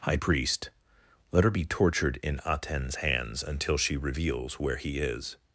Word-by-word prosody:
High - - +1
Priest, 65 - +1 0.6
let 90 +1 +6
her 115 - +7
be 90 -6 -1
tortured - - +2
in 75 -2 -2
Aten's 70 -4 -2
hands 60 -1 0
until 75 -1 -1
she 75 - +3
reveals 70 +1 -3
where - - -1
he 70 -1 -5
is!" 75 - -3
75 Hz, 160 wpm, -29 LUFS, 70-80 Hz, 0.6 s, her